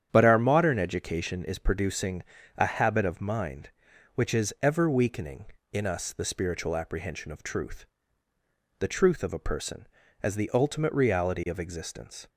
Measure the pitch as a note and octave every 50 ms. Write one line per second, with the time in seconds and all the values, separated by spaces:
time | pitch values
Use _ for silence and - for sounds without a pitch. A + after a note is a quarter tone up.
0 | _ _ - A2+ A2+ A#2 A2+ A2+ A#2 B2+ C#3+ E3 E3+ E3 C3 G#2 F2+ F2+ F#2 F2+
1 | - - E2 E2 E2+ - F#2 F2+ F2 - F#2 - _ - G2 G2 G2+ G2 - -
2 | - F#2+ F#2 F2 - _ - - - - _ - G2 G2 - - A#2+ A2+ G#2+ A2
3 | G2+ F2+ E2+ - G2+ G2+ A2 A2+ F#2+ D#2 C2+ C#2 D2+ - _ _ _ _ _ -
4 | _ _ _ - A#2+ - - A#2 G#2+ G2+ - _ - C#3+ D3+ E3+ E3+ D#3+ C#3 B2+
5 | B2 A#2 - - F2 D2 C2+ C2 - - - _ _ _ - G#2 G#2 G2 E2+ -
6 | - - - - E2+ - - - F#2+ F2+ F2 - - E2 E2 D#2+ D#2+ _ - D#2+
7 | E2+ F#2 D2+ - - D#2 D2+ - - - - G2 D2 - - - - _ _ _
8 | _ _ _ _ _ _ _ _ _ _ _ _ _ _ _ _ - - - -
9 | F#3+ F#3 E3+ - - F2 F2 D#2+ _ - D2+ D2 - - - - - - _ _
10 | _ _ _ _ - G#2 F#2+ G#2 G#2 - - B2 C#3 D3 - D3+ D#3 D#3 - C#3+
11 | C3 A2+ F#2+ F2+ F2 F2+ F2+ E2+ E2+ E2+ E2 F#2 E2+ F2 F2 E2 - - - A1+
12 | A#1 - - - - _ _